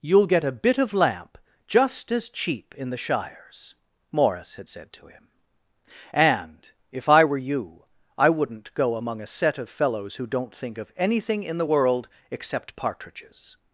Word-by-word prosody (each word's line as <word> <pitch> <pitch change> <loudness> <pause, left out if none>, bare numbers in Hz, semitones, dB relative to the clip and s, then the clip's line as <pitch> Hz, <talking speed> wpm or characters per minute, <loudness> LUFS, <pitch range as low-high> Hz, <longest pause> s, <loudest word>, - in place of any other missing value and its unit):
"You'll 195 +6 +5
get 175 -3 +3
a 135 - -1
bit 240 - +1
of 260 -6 +1
lamp 190 -3 0 0.3
just 265 -2 +3
as 235 -1 0
cheap 175 - -4
in 135 -2 -8
the 125 - -6
shires," - - -5 0.4
Morris - - 0
had - - -9
said - - -6
to - - -18
him. - - -26 0.9
"And, 80 -1 +2 0.2
if 130 +3 -8
I 155 +2 +10
were 140 -2 -1
you, 130 - -6 0.3
I 150 - +7
wouldn't 120 -9 -3
go 115 - 0
among 115 -1 -6
a 105 - -12
set 155 +1 +2
of 125 -4 -9
fellows 110 -9 -2
who 125 - -7
don't 125 -1 -5
think 120 -4 -9
of 110 - -11
anything 210 +2 0
in 165 -3 -6
the 170 - 0
world 130 -6 +2 0.2
except - - 0
partridges." - - -9
140 Hz, 175 wpm, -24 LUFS, 120-180 Hz, 0.9 s, I